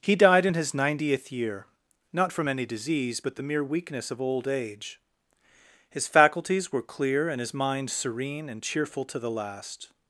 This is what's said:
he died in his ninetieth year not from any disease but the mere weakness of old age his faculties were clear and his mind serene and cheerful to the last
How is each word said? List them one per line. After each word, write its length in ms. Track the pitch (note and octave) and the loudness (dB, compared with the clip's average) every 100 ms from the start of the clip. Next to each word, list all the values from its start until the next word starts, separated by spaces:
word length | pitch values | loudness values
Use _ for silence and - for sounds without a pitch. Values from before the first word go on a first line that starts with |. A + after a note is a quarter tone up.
he 140 | - | 2
died 320 | G3 G3 F3+ | 8 10 10
in 80 | F#3 | 6
his 200 | E3+ C#3+ | 0 -2
ninetieth 560 | C#3+ C#3+ D3+ D3+ C3+ - | 0 0 0 0 0 -2
year 360 | B2+ A2+ G2 - _ _ _ _ | -4 -4 -4 -14 _ _ _ _
not 180 | E3+ F#3 | 0 0
from 180 | - D3 | 0 -2
any 180 | C3 A#2 | -2 -4
disease 540 | A2+ B2 D#3 B2+ A2+ | -6 -2 -2 -2 -4
but 180 | C3+ C3 | -6 -6
the 60 | |
mere 220 | C#3 D3+ | -4 -2
weakness 460 | C#3 D#3+ E3+ C3+ - | -2 -4 -4 -8 -6
of 100 | A#2+ | -4
old 260 | C3 C3 C3 | -2 -2 -2
age 540 | C3+ A2+ G#2 - - _ _ _ _ _ _ - _ _ | -4 -6 -10 -14 -16 _ _ _ _ _ _ -20 _ _
his 180 | C#3+ - | -8 4
faculties 640 | D#3+ D3+ F3 - F#3+ F#3 | 6 6 4 -2 -2 -2
were 120 | C3 | -6
clear 480 | - - C#3 C3+ E3 | -6 -4 -2 0 -2
and 100 | C3 | -4
his 140 | A#2+ | -6
mind 360 | C#3 C3+ C3+ C3 | -4 -2 -2 -4
serene 600 | - C3 A#2 C#3 D3 D#3 | -4 -4 -4 -6 -8 -10
and 120 | A2 | -10
cheerful 440 | - D#3 D3 - C3 | -4 -2 -2 -4 -6
to 120 | B2 | -6
the 120 | A#2 | -4
last 580 | A2+ G#2 G2+ - - - _ | -4 -6 -10 -14 -16 -18 _